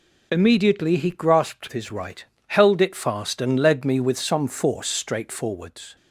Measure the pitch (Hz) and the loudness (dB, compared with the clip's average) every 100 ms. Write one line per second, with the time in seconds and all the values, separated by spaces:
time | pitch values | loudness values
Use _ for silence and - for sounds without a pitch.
0 | _ _ _ 165 214 233 208 202 160 170 | _ _ _ 2 4 4 4 2 0 0
1 | 175 - 160 160 147 - - 123 110 101 | -2 -2 2 4 2 -10 -12 -10 -10 -10
2 | 92 - - _ _ - 202 185 185 - | -12 -14 -20 _ _ 4 4 4 0 0
3 | 131 104 104 - 127 131 151 143 135 131 | -4 -4 -6 -4 0 2 4 2 0 0
4 | 127 127 - 156 135 - 151 107 - - | 0 -2 -2 -2 -2 -2 -2 -2 -6 -8
5 | - 113 113 - 117 92 85 - - - | -6 -6 -6 -8 -8 -8 -12 -18 -20 -20
6 | _ | _